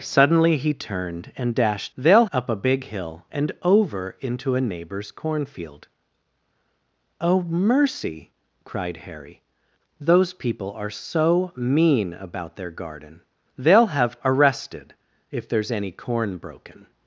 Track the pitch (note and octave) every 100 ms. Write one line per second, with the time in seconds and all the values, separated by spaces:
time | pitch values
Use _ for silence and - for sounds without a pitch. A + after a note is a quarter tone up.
0 | - - C#3+ E3 E3 D3+ D3+ C#3 - F#2+
1 | F2+ E2+ - - B2 A#2 A2 G#2 - -
2 | C3+ G#3+ A3+ C3+ B2 G#2 C3 C3+ - G#2
3 | E2+ E2 _ - D3+ - F3 G#3 F#3 G2
4 | F#2 - B2 B2 C3+ B2+ B2 F2 E2+ G2
5 | G2+ - D#3 D#3 C#3 - D#2 D2 - _
6 | _ _ _ _ _ _ _ _ _ _
7 | _ _ E3+ F#3 F3 E3+ G3+ C4+ C#4+ -
8 | F#2+ D#2+ D#2 _ _ _ - G#2+ F2+ E2+
9 | - D#2 C#2+ - _ _ _ _ _ _
10 | C#3+ F3+ F3+ - B2 A#2 G2 G#2+ G#2 -
11 | - D#3+ D#3+ F3 F#3 C3 B2 C#3+ E3 C3
12 | F#2 F#2 F#2+ F#2 E2+ - F#2 E2 E2+ D2+
13 | D2+ E2 _ _ _ - C3 G#3 A3 C#3+
14 | A#2+ - C3 C3 C#3+ C3 - D#2 C#2 _
15 | _ _ _ C3 - A2+ G#2+ A2 G2+ F#2
16 | - A#2 G#2+ F2+ E2 C#2 - - G2 _